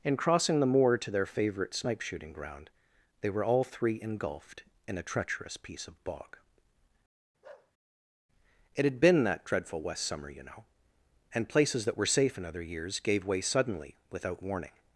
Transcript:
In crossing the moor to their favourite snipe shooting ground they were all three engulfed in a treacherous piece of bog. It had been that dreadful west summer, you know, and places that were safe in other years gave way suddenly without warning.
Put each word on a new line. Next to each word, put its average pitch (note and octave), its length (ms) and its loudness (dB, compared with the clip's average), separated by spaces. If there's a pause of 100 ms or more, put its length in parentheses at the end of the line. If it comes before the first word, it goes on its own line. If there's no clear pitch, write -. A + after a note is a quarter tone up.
In C#3+ 140 0
crossing E3 420 2
the C#3+ 60 4
moor B2+ 320 6
to - 140 -8
their G2 160 0
favourite G2+ 480 -2
snipe A#2 260 -4
shooting D#2+ 320 -8
ground D2 380 -12 (500)
they G#2 80 -2
were G2+ 140 -2
all B2 200 4
three A2+ 380 -2
engulfed G2 640 -8 (240)
in F#2 100 -6
a E2+ 60 -8
treacherous - 540 -6
piece - 300 -14
of - 180 -20
bog. - 320 -10 (2250)
It C#3 120 2
had C3 160 0
been E3 240 8
that F2 180 0
dreadful F2 380 -2
west E2+ 240 -4
summer, D2 240 -6
you C#2 140 -16
know, C#2 200 -18 (720)
and A2+ 140 0
places C#3 340 4
that G#2+ 140 0
were G2+ 80 4
safe C3+ 320 4
in F2+ 80 -8
other E2+ 160 -8
years E2+ 400 -6
gave G#2 240 2
way F#2+ 160 0
suddenly F2+ 560 0 (140)
without F#2 320 -6
warning. F#2 300 -4 (220)